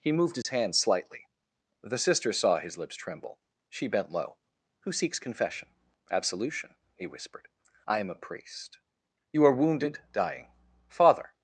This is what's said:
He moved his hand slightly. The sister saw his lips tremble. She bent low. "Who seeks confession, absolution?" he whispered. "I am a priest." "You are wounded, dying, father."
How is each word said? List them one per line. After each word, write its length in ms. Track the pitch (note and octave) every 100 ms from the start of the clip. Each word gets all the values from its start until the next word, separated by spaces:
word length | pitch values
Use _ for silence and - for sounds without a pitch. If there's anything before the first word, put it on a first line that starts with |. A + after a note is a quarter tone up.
He 100 | D#3
moved 240 | D#3 F3
his 140 | C3 -
hand 260 | B2+ G#2
slightly. 520 | E2+ - F#2 - - - _ _ _ _ _
The 160 | G#2 B2+
sister 340 | - E3 A#2
saw 240 | G2 G#2 E2
his 200 | E2 E2+
lips 180 | D#2+
tremble. 420 | - - D#2+ - - _ _ _
She 180 | - B2+
bent 240 | G2+ F#2
low. 260 | E2+ - - _ _ _ _
"Who 120 | -
seeks 280 | - E3 -
confession, 500 | C3 A2+ F#2+ - - _ _ _ _
absolution?" 640 | F#2 - F#2 B2+ - - _ _ _
he 100 | E2
whispered. 440 | - - - - _ _ _ -
"I 140 | G#2+
am 100 | G2
a 120 | E2
priest." 560 | - - - - - - _ _ _ _ _
"You 100 | D3+
are 80 | D3
wounded, 480 | B2+ D#3 D3+ D3 - _
dying, 380 | G#2 F2 C2 - _ _ _ _
father." 460 | - E3+ - - _